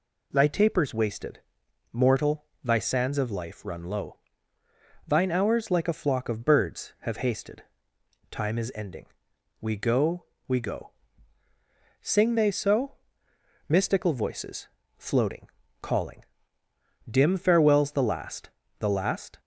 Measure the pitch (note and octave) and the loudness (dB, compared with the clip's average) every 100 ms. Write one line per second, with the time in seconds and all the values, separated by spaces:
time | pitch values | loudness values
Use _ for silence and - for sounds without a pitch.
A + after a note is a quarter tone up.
0 | _ _ _ C3+ D3 - G#3+ G3 D3 A2 | _ _ _ 2 2 4 2 2 -2 0
1 | G#2+ - - - _ _ _ _ _ A#2 | -2 -2 -10 -12 _ _ _ _ _ 2
2 | B2+ C3 D3 D3+ _ _ A#2+ A#2 - C3 | 4 4 2 -2 _ _ -2 0 0 -2
3 | B2+ C#3+ B2+ G2 E2+ - G2+ E2+ F2 G#2 | 0 -2 -2 -4 -6 -10 -10 -8 -6 -6
4 | D#2+ - _ _ _ _ _ _ _ - | -6 -12 _ _ _ _ _ _ _ -20
5 | - D#3 F#3 F3 G#3 A#3 - F3 E3 D#3 | -2 0 0 0 0 0 0 -2 0 -2
6 | C#3+ C3 - A2 A#2+ D3 F2 - - _ | -2 -2 -4 -4 2 4 2 -6 -18 _
7 | - A2 B2+ A2+ - - - _ _ _ | -8 -4 -4 -4 -10 -18 -20 _ _ _
8 | _ _ _ - G#2+ A2+ A#2 G#2+ G2+ F2 | _ _ _ -8 -4 -4 -6 -8 -10 -12
9 | G1+ _ _ _ _ _ A2 G#2+ A#2 B2 | -18 _ _ _ _ _ -6 -2 0 2
10 | D#3 F3+ _ _ - B2+ A2 C2+ - _ | 0 -2 _ _ -4 -2 -2 -8 -12 _
11 | _ _ - _ _ _ _ _ _ _ | _ _ -20 _ _ _ _ _ _ _
12 | - - A3+ A3+ G#3+ - G3+ G#3+ C4+ - | -2 2 2 2 0 0 0 0 0 -12
13 | _ _ _ _ _ _ - E3 - F#3+ | _ _ _ _ _ _ 0 0 2 0
14 | F3 C3 G#2 - G1+ - - _ _ _ | 0 0 -4 -4 -12 -12 -16 _ _ _
15 | - C3 G#2 - - _ _ _ - A2+ | 0 2 2 -2 -18 _ _ _ -2 -2
16 | E2 - _ _ _ _ _ _ _ _ | -2 -12 _ _ _ _ _ _ _ _
17 | - A#2+ D3 F#3+ - E3+ D3 D3 C#3+ C#3+ | -2 2 2 2 4 6 6 4 2 0
18 | A#2+ D#2+ - - - _ _ _ G#2+ G2 | 0 -2 -8 -14 -18 _ _ _ -2 0
19 | G2+ E3+ - - | -2 -4 -10 -20